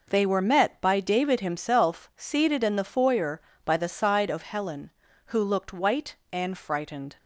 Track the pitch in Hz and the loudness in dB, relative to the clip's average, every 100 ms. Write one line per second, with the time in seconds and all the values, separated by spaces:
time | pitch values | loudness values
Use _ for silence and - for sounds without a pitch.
0 | _ 202 196 190 196 285 226 - 185 196 | _ 0 2 2 2 4 2 0 0 0
1 | 190 214 285 254 185 170 - 240 170 - | 2 2 2 0 0 -6 0 2 2 0
2 | - _ - 285 311 285 220 202 196 262 | -18 _ -4 0 2 2 0 0 -2 0
3 | 254 240 156 156 _ _ - 165 175 - | 2 2 -2 -6 _ _ -2 0 0 0
4 | 208 202 202 156 - 208 196 143 147 _ | 0 2 0 -4 -6 -6 -6 -8 -12 _
5 | _ _ _ 226 202 196 - 180 196 269 | _ _ _ -2 0 0 -2 -2 0 0
6 | - - _ 180 180 185 - 147 151 143 | -4 -18 _ -4 -4 -6 -4 -4 -4 -10
7 | 139 - | -10 -14